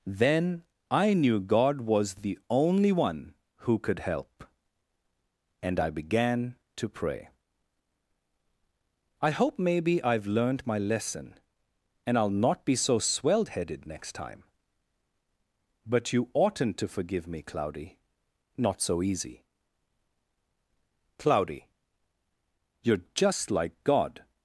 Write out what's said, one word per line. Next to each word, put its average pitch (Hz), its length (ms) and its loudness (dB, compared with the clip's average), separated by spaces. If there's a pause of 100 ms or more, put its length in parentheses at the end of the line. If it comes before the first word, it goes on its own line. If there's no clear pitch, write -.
Then 160 580 0 (260)
I 190 240 2
knew 127 280 4
God 120 400 2
was 104 340 2
the 101 240 -6 (100)
only 185 440 4
one 87 420 -2 (280)
who 113 160 2
could 90 200 -2
help, - 460 -6 (1160)
and 92 180 -2
I 80 100 0
began 120 680 -2 (200)
to 117 120 -6
pray. 71 420 -6 (1900)
I 151 120 2
hope 240 260 0
maybe 175 460 2
I've 113 240 0
learned 120 380 0
my 110 120 -2
lesson, 101 560 -4 (720)
and 120 100 0
I'll 104 220 2
not 131 260 2
be 135 120 2
so 117 240 2
swelled 190 500 0
headed 80 360 -8
next 78 260 -14
time. 57 320 -12 (1400)
But 117 280 0
you 123 200 2
oughtn't 151 460 0
to 101 100 -4
forgive 90 380 -4
me, 80 160 -8
Cloudy, 76 560 -10 (600)
not 107 240 0
so 87 200 0
easy. 90 420 -4 (1700)
Cloudy, 90 500 0 (1120)
you're 104 220 2 (100)
just - 360 0
like 85 220 0 (120)
God!" 107 420 2 (200)